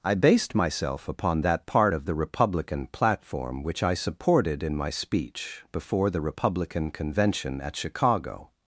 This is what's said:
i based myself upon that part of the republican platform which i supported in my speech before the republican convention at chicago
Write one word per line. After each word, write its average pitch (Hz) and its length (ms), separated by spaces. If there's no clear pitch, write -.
i 101 120
based 160 400
myself 78 520
upon 82 340
that 82 260
part 107 260
of 76 140
the 82 100
republican 78 720
platform 69 760
which 82 180
i 90 120
supported 82 680
in 76 140
my 73 140
speech - 840
before 95 360
the 85 120
republican 82 720
convention 76 680
at 69 140
chicago 85 760